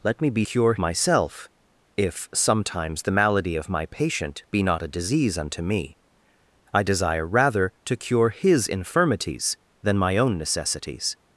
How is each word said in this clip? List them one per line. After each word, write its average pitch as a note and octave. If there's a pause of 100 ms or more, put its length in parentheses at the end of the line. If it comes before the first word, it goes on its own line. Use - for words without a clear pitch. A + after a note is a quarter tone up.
Let A2+
me D3+
be A2
cure A2+
myself, F2+ (460)
if F#2+
sometimes F2
the G#2
malady G2
of D#2
my D#2+
patient E2+
be G#2
not E2+
a D#2+
disease F2+
unto D2+
me. F2+ (760)
I G2+
desire E2+
rather A2 (120)
to B2+
cure A#2
his D#3+
infirmities F#2+ (260)
than G2+
my F#2
own A2+
necessities. - (200)